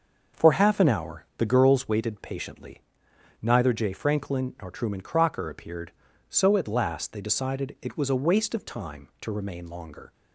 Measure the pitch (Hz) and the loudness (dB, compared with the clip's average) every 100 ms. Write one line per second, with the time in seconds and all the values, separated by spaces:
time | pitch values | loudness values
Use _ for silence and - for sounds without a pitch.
0 | _ _ _ - 160 135 208 208 165 101 | _ _ _ 6 6 6 2 4 4 4
1 | 80 78 _ - 110 127 131 135 - 110 | -2 -12 _ -4 2 6 6 4 2 -2
2 | 113 107 - 90 - - - - _ _ | -2 -8 -10 -8 -8 -12 -16 -18 _ _
3 | _ _ _ _ 113 123 123 110 107 92 | _ _ _ _ 2 4 4 2 -2 -2
4 | 147 147 - 135 131 - 92 - 110 98 | -2 -2 -2 -4 -4 -8 -14 -4 -4 -4
5 | - 165 165 - 82 73 82 85 85 _ | -2 0 0 0 -8 -8 -10 -10 -10 _
6 | _ _ _ - 190 202 135 117 92 80 | _ _ _ 0 2 2 0 -2 -2 -4
7 | - 107 98 - 131 135 135 - 120 - | -8 -8 -4 -2 -2 -4 -6 -6 -8 -4
8 | 131 131 147 208 - 226 - - 82 73 | 0 0 2 2 0 -6 -6 -10 -8 -10
9 | 69 _ - 104 98 87 85 87 82 73 | -16 _ -6 -4 -6 -8 -10 -10 -12 -14
10 | 60 _ _ | -18 _ _